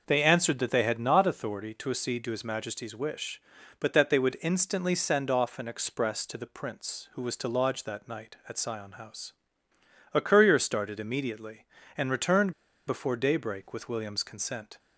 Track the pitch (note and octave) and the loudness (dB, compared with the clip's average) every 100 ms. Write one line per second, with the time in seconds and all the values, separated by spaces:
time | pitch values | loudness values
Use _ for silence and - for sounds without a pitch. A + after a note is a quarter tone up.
0 | - D3 D3+ F3 F3 C3 B2 B2+ A2 A2+ | 2 4 6 6 4 0 2 2 2 0
1 | A#2 E3+ F#3 - A2 G2+ A2 A2 C3+ A#2+ | 4 4 4 -2 -6 -6 -8 -8 -6 -4
2 | - A#2+ A#2+ A2 A2+ A2 A2 - A2+ G#2+ | -4 -4 -4 -6 -4 -6 -6 -8 -10 -6
3 | D3+ - - - _ - - _ D3 D#3 | -6 -6 -10 -12 _ -20 -20 _ 4 4
4 | C#3+ C#3 C3 - E3 F3+ - F#3+ F3+ F3 | 6 4 4 0 -2 0 0 -2 0 -2
5 | - C#3+ C3+ B2+ A#2+ - A#2 - - - | 0 0 2 2 0 -2 -8 -6 -8 -2
6 | A2+ G#2+ - A#2 A#2 - C3+ G#2+ - - | -2 -2 -8 -10 -10 -8 -10 -8 -12 -12
7 | - - B2 - B2 B2 C3 B2+ - G#2 | -12 -8 -6 -4 -2 0 0 -2 -8 -10
8 | - A2 A2 - - A2+ - A2 G2 F#2+ | -10 -12 -12 -20 -12 -8 -6 -8 -12 -16
9 | A2 - - _ _ _ _ _ _ _ | -16 -14 -16 _ _ _ _ _ _ _
10 | _ D3+ - G3+ G#3 C#3+ - A2 G2+ G#2 | _ -2 6 8 8 6 2 -2 -4 -6
11 | G#2+ C3+ C3 A2 G#2+ A2 _ - - - | -4 -4 -4 -8 -12 -14 _ -20 -16 -4
12 | C3 C3 - F#3+ G3+ - _ _ - - | -2 0 4 4 4 -2 _ _ -8 -4
13 | C#3 A#2+ C3+ D#3 A#2 G2 - A2+ - A#2 | -2 0 2 0 -2 -8 -8 -12 -6 -6
14 | G#2+ G#2 - G#2+ - A#2+ G#2+ - _ | -4 -8 -8 -8 -8 -8 -10 -20 _